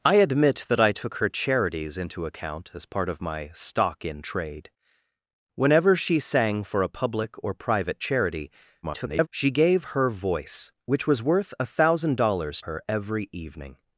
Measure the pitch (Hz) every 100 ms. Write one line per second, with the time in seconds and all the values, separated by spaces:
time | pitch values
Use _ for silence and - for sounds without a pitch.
0 | 143 202 185 135 147 127 - 117 110 101
1 | 117 - 104 - - 131 95 80 78 82
2 | 87 - 80 - 80 76 - 85 - 98
3 | 90 78 85 78 76 - - - 95 80
4 | 85 76 - 95 78 76 - _ _ _
5 | _ _ _ _ _ - 135 156 185 185
6 | - 160 - 139 110 104 98 101 92 -
7 | 127 110 110 - 101 95 - 107 85 -
8 | - 135 95 80 73 _ _ _ 80 73
9 | 123 147 160 - 139 131 165 180 - 139
10 | 131 104 95 82 - - - _ - 139
11 | - 131 120 180 202 - 127 - 160 165
12 | 165 120 113 95 76 73 - 78 - 107
13 | 101 110 104 87 78 78 71 64 _